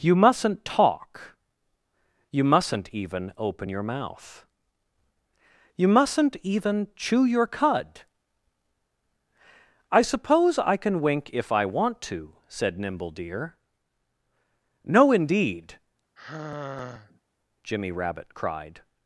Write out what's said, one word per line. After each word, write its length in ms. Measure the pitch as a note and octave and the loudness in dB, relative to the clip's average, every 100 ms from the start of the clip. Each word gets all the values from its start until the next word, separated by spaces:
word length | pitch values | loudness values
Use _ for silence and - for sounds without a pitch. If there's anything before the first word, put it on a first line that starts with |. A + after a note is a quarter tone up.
"You 120 | D#3 | 4
mustn't 500 | F3+ A3 B3 A3 G3 | 6 6 6 -2 -2
talk. 720 | - - E3+ D#2+ - - - _ _ _ _ _ _ _ _ _ _ | -2 4 4 2 -12 -20 -20 _ _ _ _ _ _ _ _ _ _
You 120 | C#3+ | 0
mustn't 480 | C#3 D#3+ - G#2+ F2+ | 4 4 2 -6 -6
even 420 | A2 F#2 F#2 F#2 - | -8 -6 -6 -8 -6
open 320 | G#2+ F#2 G2 | -6 -4 -8
your 140 | G2 | -6
mouth. 640 | G#2+ C3+ B2+ - - - _ _ _ _ _ _ _ _ _ _ _ _ _ | -6 -6 -8 -12 -20 -20 _ _ _ _ _ _ _ _ _ _ _ _ _
You 140 | - F#3 | 0 4
mustn't 480 | A3 C#4 - D4 - | 4 4 2 0 0
even 460 | F#3+ G3+ G#3 G#3 G3+ | -4 -2 -2 -4 -6
chew 300 | - - A#3+ | -10 -2 2
your 220 | C4 A#3+ | 2 2
cud." 560 | A#3 - D4+ G#3+ - - _ _ _ _ _ _ _ _ _ _ _ _ _ _ _ _ _ _ _ | -2 0 0 0 -4 -18 _ _ _ _ _ _ _ _ _ _ _ _ _ _ _ _ _ _ _
"I 100 | G#3 | 2
suppose 560 | B3 C4 - D#4+ F4 - | 2 -4 2 4 4 2
I 160 | - | 0
can 260 | G3 G#3+ F3+ | 0 -2 0
wink 300 | D3 D3 - | 0 -2 -4
if 200 | B2 - | -8 -2
I 120 | G#2+ | 0
want 360 | G2+ A#2+ A3+ A3+ - | 0 -2 -2 -4 -10
to," 240 | F2+ D#2 _ _ | -10 -12 _ _
said 280 | - G#2 F2 | -4 -4 -4
Nimble 360 | G2+ F#2 E2+ | -8 -8 -10
Deer. 440 | D#2+ E2+ F#2+ D#3+ _ _ _ _ _ _ _ _ _ _ _ _ _ | -10 -10 -10 -10 _ _ _ _ _ _ _ _ _ _ _ _ _
"No, 300 | - G3 C#4 | 0 4 6
indeed!" 680 | A3 D3+ G3+ C#3+ E2+ E2 - _ _ _ _ - D#3 D3+ D3 C#3 C3+ B2 A#2+ G#2+ _ _ _ _ _ | 4 2 0 0 -4 -14 -20 _ _ _ _ -18 -14 -12 -12 -12 -12 -14 -16 _ _ _ _ _ _
Jimmy 300 | - G#2+ G2 | -8 -6 -4
Rabbit 420 | F2 F2 D#2+ - | -4 -6 -6 -14
cried. 500 | - F#2+ D#2 D2+ E2+ _ _ | -8 -6 -6 -12 -20 _ _